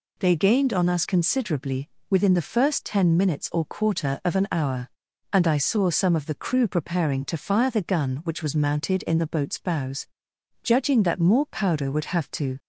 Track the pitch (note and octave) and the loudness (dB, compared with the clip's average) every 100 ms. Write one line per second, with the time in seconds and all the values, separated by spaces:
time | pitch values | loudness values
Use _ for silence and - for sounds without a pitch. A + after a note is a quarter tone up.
0 | _ _ F#3 E3 G3 B3+ C4+ G3 F3 F3 | _ _ 2 4 4 4 2 0 0 0
1 | - F3+ E3+ C4+ A#3 C#3+ C3+ C3 C#3+ - | 0 0 0 -2 -2 -4 -2 -4 -6 -16
2 | _ F#3+ F#3+ F3+ - A#3 C#4+ - - G#3 | _ 2 4 2 0 0 0 -2 -4 2
3 | F3+ E3 G3 D3 - D#3 D#3+ - G#3+ G3 | 2 4 2 -2 -4 -4 -4 -2 -2 0
4 | C#3 C3+ F3+ F#3 G3 E3+ C#3+ B2+ B2 _ | -2 -2 -2 -2 -2 -2 -2 -4 -8 _
5 | _ _ _ G3 E3+ D3 - G#3+ F#3+ - | _ _ _ 2 2 2 0 0 0 0
6 | F#3 E3 C#3+ D3+ - B3+ A#3 F3 - F3 | 2 0 -2 -6 -2 0 2 0 -2 -2
7 | D#3 C3+ C#3 D#3+ - G#3 C4 G#3+ - E3+ | 0 0 -2 -6 -2 0 2 0 0 0
8 | C3+ C3 E3+ D#3+ D3+ D3 D3 D3 - F#3+ | 0 -2 -4 -4 -2 0 0 -2 -2 -2
9 | - E3 D#3+ D#3+ C#3+ - - D#3+ C3 C3+ | 0 0 0 -2 -4 -6 -4 -4 -4 -8
10 | - _ _ _ _ _ - A#3+ C4+ C4 | -12 _ _ _ _ _ 0 0 4 2
11 | F3+ F3 E3+ A#3 D4 - G3 D3+ C#3 D3 | 2 2 4 2 0 -2 -2 0 -2 -2
12 | - F3+ - - C#3 C3 | -2 -4 -4 -6 -4 -4